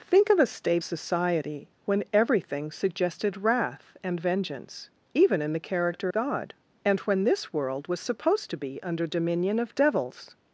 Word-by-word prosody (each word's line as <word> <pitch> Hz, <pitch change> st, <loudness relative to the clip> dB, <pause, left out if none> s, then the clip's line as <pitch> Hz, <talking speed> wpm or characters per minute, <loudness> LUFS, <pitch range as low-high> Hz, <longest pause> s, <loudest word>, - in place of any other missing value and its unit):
Think 400 Hz, +3 st, +5 dB
of 415 Hz, -4 st, +7 dB
a 285 Hz, -, +7 dB
state 170 Hz, -4 st, -1 dB
society 170 Hz, -3 st, -2 dB
when 200 Hz, 0 st, +1 dB
everything 195 Hz, -, +2 dB
suggested 185 Hz, +3 st, -2 dB
wrath 230 Hz, +3 st, 0 dB
and 180 Hz, -2 st, -2 dB
vengeance, 180 Hz, +2 st, -4 dB, 0.3 s
even 340 Hz, -, +5 dB
in 150 Hz, 0 st, -2 dB
the 160 Hz, -, -1 dB
character 180 Hz, +1 st, -2 dB
God, 230 Hz, +8 st, -2 dB, 0.3 s
and 200 Hz, -1 st, +4 dB
when 195 Hz, -2 st, +1 dB
this 385 Hz, -, +1 dB
world 140 Hz, -1 st, -3 dB
was 180 Hz, -1 st, -2 dB
supposed 325 Hz, -, 0 dB
to -, -, -4 dB
be 135 Hz, -1 st, -8 dB
under 170 Hz, -2 st, -2 dB
dominion 170 Hz, +5 st, 0 dB
of 235 Hz, -2 st, -3 dB
devils! 290 Hz, +2 st, 0 dB
185 Hz, 160 wpm, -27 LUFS, 170-220 Hz, 0.3 s, of